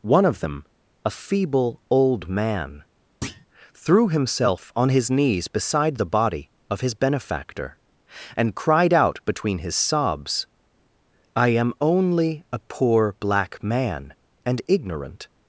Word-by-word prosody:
One - - +5
of - - +1
them, 70 -2 -7 0.4
a - - 0
feeble 135 - -1
old 130 -5 +3
man, 95 -8 -4 0.9
threw 210 +8 +4
himself 130 - 0
on 120 +2 +2
his 130 -2 +2
knees 130 -10 +1
beside 150 -2 0
the - - -3
body 110 -9 0 0.2
of - - -4
his 130 -2 -1
benefactor, 135 +4 -4 0.6
and 115 -4 0
cried 175 +3 +4
out 165 - +4
between 100 -5 -3
his - - -5
sobs: 70 -1 0 0.9
"I 120 - +4
am 120 0 +2
only 165 -1 +2
a - - -5
poor 115 -5 +2
black 100 -2 -1
man, 105 - -3 0.3
and 125 -1 -1
ignorant. 85 - -3
120 Hz, 130 wpm, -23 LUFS, 100-145 Hz, 0.9 s, One